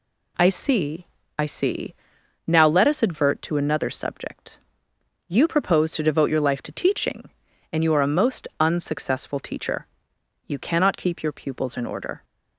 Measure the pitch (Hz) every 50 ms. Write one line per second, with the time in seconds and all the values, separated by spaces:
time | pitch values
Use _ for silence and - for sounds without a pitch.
0 | _ _ _ _ _ _ _ - 175 190 - - - - 262 208 160 143 151 175
1 | - _ _ _ _ _ _ - 151 151 - - - 123 90 - - - - _
2 | _ _ _ _ _ _ _ _ _ - 165 165 156 156 156 175 220 285 302 -
3 | 240 190 160 - 147 143 - - - - 151 143 143 147 151 156 131 123 - -
4 | - - - _ - - - _ _ - - _ _ _ _ _ _ _ _ _
5 | _ _ _ _ _ _ 170 214 302 320 - 294 - - 175 156 156 160 - -
6 | 151 156 147 160 151 - 156 156 147 139 139 139 - - - - - 370 415 -
7 | - - - - - - _ _ _ _ _ _ _ _ - 160 160 160 156 147
8 | 139 143 147 170 214 262 - - - - _ _ 156 160 175 175 - - 139 -
9 | - - 131 131 - - - 139 - - - - - - - - - _ _ _
10 | _ _ _ _ _ _ _ _ _ _ 143 135 - - 170 170 185 196 185 -
11 | - 180 170 - - 156 - - - 139 131 - 135 127 - 123 120 107 104 101
12 | - - - - _ _ _ _ _ _ _